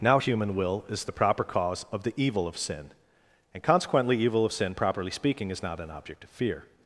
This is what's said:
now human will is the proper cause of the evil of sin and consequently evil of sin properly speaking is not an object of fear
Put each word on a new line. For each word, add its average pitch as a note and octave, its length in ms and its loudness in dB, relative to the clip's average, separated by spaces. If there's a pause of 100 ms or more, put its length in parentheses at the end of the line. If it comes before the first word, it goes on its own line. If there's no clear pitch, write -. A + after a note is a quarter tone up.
now B2+ 140 8
human G#2+ 400 0
will F#2+ 320 0
is G#2+ 160 -6
the - 80 -6
proper G#2+ 320 2
cause F2+ 480 -2
of G2+ 120 -6
the A#2 120 -4
evil G#2+ 320 0
of E2+ 100 -8
sin D2 340 -8 (640)
and F#2 80 -12
consequently C3+ 560 4
evil A2+ 280 4
of G#2+ 80 -2
sin F#2+ 240 -2
properly F#2+ 340 -2
speaking B2 400 -2
is F#2 140 -6
not E2+ 180 -8
an D#2+ 80 -10
object D#2 340 -14
of - 60 -20
fear G2 380 -4 (180)